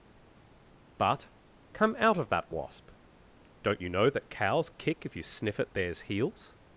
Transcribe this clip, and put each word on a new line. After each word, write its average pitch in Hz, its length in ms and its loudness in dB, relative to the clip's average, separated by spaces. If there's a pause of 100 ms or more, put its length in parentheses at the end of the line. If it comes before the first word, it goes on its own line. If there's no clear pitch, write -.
(960)
But, 110 300 2 (440)
come 220 260 2
out 220 200 4
of 135 120 -2
that, 85 220 0
Wasp! - 380 -10 (720)
Don't 104 200 0
you 90 80 -4
know 101 220 4
that - 200 -6
cows 120 400 0
kick - 360 -4
if - 80 -8
you 85 80 -8
sniff - 380 -4
at - 140 -4
theirs 87 280 -2
heels? - 540 -4 (200)